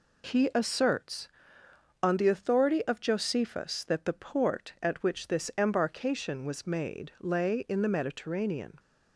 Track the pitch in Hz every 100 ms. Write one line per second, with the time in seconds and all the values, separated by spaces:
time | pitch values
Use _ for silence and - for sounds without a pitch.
0 | _ _ - 254 269 240 220 - 262 147
1 | - - - _ - - - - _ _
2 | 185 185 196 190 - 247 277 320 - 233
3 | - 214 - 240 233 - - - - 160
4 | - - - 277 226 - - - 170 165
5 | 185 - - 165 - - 208 202 156 -
6 | 254 269 - 135 135 143 - 170 147 -
7 | 156 _ 180 175 180 233 - 196 208 180
8 | 135 - 160 175 214 147 69 - _ _
9 | _